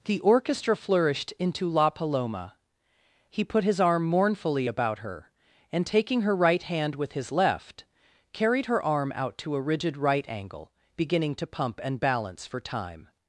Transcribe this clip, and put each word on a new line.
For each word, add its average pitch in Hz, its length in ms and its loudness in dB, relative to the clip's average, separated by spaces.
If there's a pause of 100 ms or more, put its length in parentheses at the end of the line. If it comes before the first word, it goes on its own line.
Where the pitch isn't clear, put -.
The 202 160 -2
orchestra 233 540 4
flourished 170 640 0
into 180 320 -2
"La 156 220 4
Paloma"; 120 640 -4 (760)
he 214 140 -2
put 214 200 0
his 190 160 2
arm 170 240 4
mournfully 165 640 2
about 113 340 -2
her, 90 300 -12 (420)
and 175 140 0
taking 226 360 2
her 202 140 2
right 175 260 4
hand 151 340 -2
with 143 160 -6
his 131 200 -6
left, 151 520 0 (480)
carried 240 360 0
her 240 140 0
arm 143 320 -2
out 131 260 -6
to 151 160 -4
a 135 60 -2
rigid 151 360 -2
right 143 320 0
angle, 98 420 -10 (240)
beginning 156 400 0
to 160 100 -6
pump - 380 -6
and 135 160 -4
balance 113 460 -2
for 127 160 -8
time. 90 480 -10 (180)